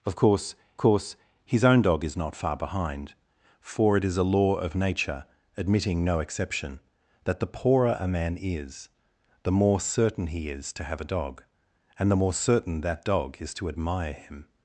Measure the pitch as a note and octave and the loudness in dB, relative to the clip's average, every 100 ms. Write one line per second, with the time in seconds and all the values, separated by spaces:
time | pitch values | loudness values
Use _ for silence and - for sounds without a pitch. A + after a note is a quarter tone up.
0 | - - A2 G2 - - _ - A#2+ G#2 | -4 4 4 4 -2 -16 _ 2 4 4
1 | - - _ _ _ A2+ B2+ B2+ G2+ D#2 | 0 -16 _ _ _ 4 6 6 6 2
2 | D#2 F2 D#2 - E2+ D2+ D2+ F#2+ E2 C#2+ | 0 -4 -6 -4 -6 -4 -6 -4 -4 -6
3 | C#2+ _ _ _ _ _ - - G#2+ G2+ | -12 _ _ _ _ _ -12 2 4 4
4 | F#2+ F2+ F#2 G2 G2 F2+ F2 F#2 F#2+ F2+ | 2 0 2 4 2 0 -2 -2 -2 -2
5 | - C#2 - _ _ - F2+ G#2 G#2 E2+ | -4 -8 -12 _ _ -6 0 0 2 0
6 | F2 E2 D2+ - F#2 - D2 C2+ _ _ | 0 0 -2 -6 -6 -6 -8 -12 _ _
7 | _ _ - F2+ G#2 - C3 C3 A#2+ - | _ _ -4 -4 -4 -2 2 4 2 0
8 | F#2 F2 E2 F2 F#2+ E2 C#2 - - _ | -2 -2 -2 -2 -4 -4 -8 -14 -20 _
9 | _ _ _ _ - F#2+ G2+ G2 - - | _ _ _ _ 0 4 4 4 0 0
10 | A2+ G#2+ E2 E2 D2+ C#2+ - - D2 D#2+ | 0 0 -6 -6 -6 -8 -12 -10 -8 -8
11 | D2 F#2 C#2 C2+ _ _ _ _ _ - | -4 -4 -4 -10 _ _ _ _ _ -2
12 | G2+ G2 F#2+ E2+ - A#2+ - D#2+ E2+ D#2+ | 2 2 2 0 2 2 2 -4 -4 -4
13 | - G2 C2+ - D2 - F2 D2 D#2+ F2+ | -2 -2 -2 -10 -12 -6 -6 -4 -4 -2
14 | D#2+ C#2 - C#2+ - _ | -4 -8 -14 -18 -18 _